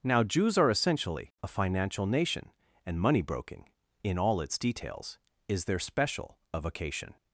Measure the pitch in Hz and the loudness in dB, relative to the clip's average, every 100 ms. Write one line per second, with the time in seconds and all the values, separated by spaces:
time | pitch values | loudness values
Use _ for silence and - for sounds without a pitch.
0 | 127 120 107 156 220 196 143 104 180 156 | 4 4 4 4 4 6 4 4 2 2
1 | 95 76 - _ - - 95 92 95 - | -2 -6 -8 _ -8 0 2 2 0 -2
2 | 98 131 170 - - _ _ _ - 85 | 0 0 0 -4 -8 _ _ _ -6 0
3 | 107 143 76 62 - - - _ _ _ | 4 4 2 -6 -6 -16 -18 _ _ _
4 | 104 90 101 98 73 - 120 - 65 - | -4 0 0 0 -2 -2 -2 -2 -8 -10
5 | - - _ _ - 98 - 92 - - | -14 -18 _ _ -4 -4 -2 -2 -2 -2
6 | 139 - - _ _ 82 80 - 76 - | -2 -2 -10 _ _ -6 -4 -6 -6 -6
7 | - - _ | -12 -16 _